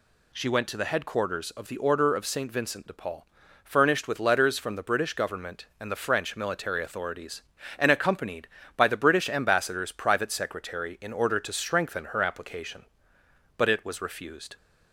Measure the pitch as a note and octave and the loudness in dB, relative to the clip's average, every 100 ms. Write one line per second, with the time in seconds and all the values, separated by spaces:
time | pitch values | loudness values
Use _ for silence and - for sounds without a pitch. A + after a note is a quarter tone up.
0 | _ _ _ - C3 A#2+ A#2 G#2+ G2+ D#3+ | _ _ _ -4 2 2 0 -4 0 0
1 | - A#2+ G2+ E2+ - - G#2+ B2+ C#3 C#3+ | 0 0 2 0 -6 -12 -10 -2 2 4
2 | D3 F#2+ - C#3+ C3+ A#2 A2+ G2+ - - | 4 2 -2 -4 -2 -4 -4 -8 -12 -10
3 | F#2 D#2+ _ _ - - - C#3+ C#3+ D3 | -8 -8 _ _ -20 -20 0 6 6 4
4 | - A2 A2+ B2 C3+ C3+ A#2+ G2 F#2 A#2+ | -2 2 4 6 4 2 -4 -6 0 0
5 | D#3+ - G#2 G2 F2 F2+ - _ G#2+ G2+ | 0 -2 -2 -2 -10 -12 -20 _ -8 -6
6 | - A#2+ - A2 G2+ F#2 - F2 D#2+ G2 | 2 2 2 -4 -4 -4 -4 -4 -4 -6
7 | F2 E2+ E2 - _ _ - - C#3+ C#3+ | -6 -8 -12 -14 _ _ -16 2 4 6
8 | - G3 G#2+ E2 - - - - A#2 A2+ | 2 0 -6 -8 -14 -20 -14 4 4 6
9 | C#3 F3 - C#3+ A2+ F#2 - F#2 F#2 - | 4 4 0 0 2 2 2 -6 -6 -2
10 | A#2 G2+ G#2+ - F#2 - - F2 E2+ F#2 | 2 2 0 -4 -4 -6 -8 -6 -6 -8
11 | G#2 A2 A#2 G#2+ - - - E3+ E3+ F2+ | -10 0 2 0 -2 -6 0 0 0 -6
12 | D#2 A2 F2+ - - F2 D#2+ - - _ | -6 -2 -2 -2 -10 -10 -10 -14 -20 _
13 | _ _ _ _ _ - A2 G#2+ F#2+ F2+ | _ _ _ _ _ 0 2 2 -2 -6
14 | F2+ - E2 D#2 - - _ _ _ | -8 -8 -12 -14 -16 -20 _ _ _